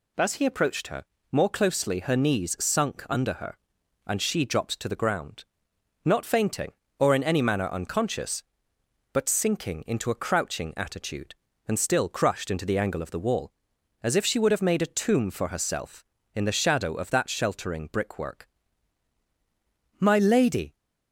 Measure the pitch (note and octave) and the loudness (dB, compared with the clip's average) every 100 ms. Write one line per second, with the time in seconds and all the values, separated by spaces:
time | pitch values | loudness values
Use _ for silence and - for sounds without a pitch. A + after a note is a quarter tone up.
0 | _ - F#3 - C#4 - D3 - - C#2+ | _ -2 -2 2 -2 2 0 0 -8 -10
1 | - _ _ C3+ G3 - G3 - - F2+ | -12 _ _ 2 2 2 0 0 -2 -2
2 | - B2+ C#3+ B2+ E2+ - - - D3 - | 0 2 2 2 -2 -4 0 0 0 -4
3 | - C3 B2 E2 - - _ _ _ _ | -4 -2 0 -4 -10 -14 _ _ _ _
4 | - G2+ - F3 B2 A2 - - G2 G2+ | -6 -2 -2 -2 0 0 -2 -8 -6 -2
5 | A2+ G2 D2 - - _ _ _ _ _ | 0 -2 -8 -18 -20 _ _ _ _ _
6 | D3+ A3+ - A#3 G#3 - C#2+ _ _ _ | 0 0 2 0 2 -2 -10 _ _ _
7 | C#3 C3+ D3+ E3 A#2+ G2+ F#2 F#2 F2+ - | 4 4 2 2 2 0 -2 -4 -4 -2
8 | A3+ - C2+ - _ _ _ _ _ _ | -2 -4 -6 -8 _ _ _ _ _ _
9 | _ C#3 - - A3 G#3 - D#2 - A2+ | _ -2 0 0 0 0 -4 -8 -4 -2
10 | B2 A2+ - E3+ - - E2 - G2 - | -2 -4 0 0 0 -6 -6 -6 -8 -8
11 | - C#2+ C#2+ - _ _ - A2 - E3+ | -10 -10 -12 -20 _ _ -4 -2 2 2
12 | F#2+ - D3 - - F#2 F#2 G2 G2+ E2+ | 2 2 0 0 -4 -4 0 0 0 -2
13 | E2 E2+ G#2+ A#2 C#2 _ _ _ _ _ | -6 -4 -2 -2 -4 _ _ _ _ _
14 | A2+ E3 - A#3+ A3 G#3+ F#3 E3+ E3 - | 0 0 0 2 2 4 2 2 0 -2
15 | - F#3 G2+ - F2+ F2 - D2+ - - | 2 2 2 -2 -4 -2 -4 -4 -6 -16
16 | _ _ _ G#2+ G#2 - F3 D3 E2+ - | _ _ _ -2 0 2 2 2 0 -4
17 | F2+ B2+ - - A2 - - D#2+ D2+ G#2+ | 0 0 0 -2 -4 -4 -6 -6 -4 -4
18 | - - C#2 - - _ _ _ _ _ | -4 -8 -10 -10 -20 _ _ _ _ _
19 | _ _ _ _ _ _ _ _ _ _ | _ _ _ _ _ _ _ _ _ _
20 | G3+ G#3 G3 A#3+ B3 B2+ D2+ _ _ _ | 4 6 6 6 4 2 -4 _ _ _
21 | _ | _